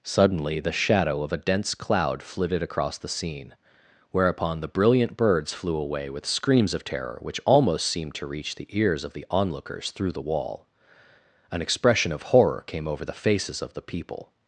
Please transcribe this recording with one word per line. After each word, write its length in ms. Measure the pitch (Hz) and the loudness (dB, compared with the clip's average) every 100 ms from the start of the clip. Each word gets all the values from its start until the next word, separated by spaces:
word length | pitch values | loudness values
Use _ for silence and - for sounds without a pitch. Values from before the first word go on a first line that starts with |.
Suddenly 560 | - - 98 90 73 78 | 0 6 6 4 -2 -2
the 120 | 80 | -2
shadow 500 | - - 104 78 71 | -2 4 4 4 -2
of 100 | 73 | -4
a 120 | 78 | -4
dense 320 | - 95 - | 0 0 -2
cloud 480 | - - 101 76 67 | -8 0 2 2 -2
flitted 400 | - - 87 87 | -8 -4 -2 0
across 340 | 82 - 71 - | -2 -2 -4 -6
the 100 | - | -10
scene; 460 | - 87 71 64 - _ _ _ _ _ | -6 -6 -8 -14 -20 _ _ _ _ _
whereupon 500 | 92 92 - 85 80 | 2 2 2 -2 -2
the 80 | 78 | -4
brilliant 480 | 92 107 127 117 | 4 6 6 2
birds 380 | - 113 85 76 | 2 2 2 0
flew 220 | - 90 | -6 -4
away 340 | 78 71 73 69 | -2 -2 -4 -6
with 160 | 69 | -8
screams 480 | - - - 131 98 | -6 -2 4 4 4
of 100 | 80 | -2
terror 360 | - 67 64 - | -6 -6 -8 -8
which 180 | - - | -10 -4
almost 420 | - 135 117 78 - | 4 6 6 0 -2
seemed 280 | 87 78 | -4 -6
to 100 | - | -8
reach 300 | 71 73 - | -8 -8 -8
the 120 | - - | -10 -6
ears 320 | 101 107 76 | 0 0 0
of 100 | 71 | -6
the 140 | 76 - | -10 -2
onlookers 640 | 95 92 69 - - - | 0 0 -4 -10 -10 -10
through 200 | - 95 | -4 -4
the 80 | 73 | -2
wall. 480 | 71 78 60 - _ _ _ - - _ _ _ _ | -4 -4 -4 -10 _ _ _ -20 -20 _ _ _ _
An 100 | 87 | -6
expression 520 | 82 - 123 110 87 | -2 2 4 4 0
of 100 | 76 | -4
horror 400 | - 127 95 60 | 6 6 6 0
came 220 | - 82 78 | -8 -6 -4
over 160 | 73 | -4
the 100 | 73 | -6
faces 480 | - 113 101 - 69 | -2 0 0 -2 -8
of 120 | - | -8
the 80 | - | -10
people. 500 | - 87 - - - _ | -8 -10 -8 -12 -14 _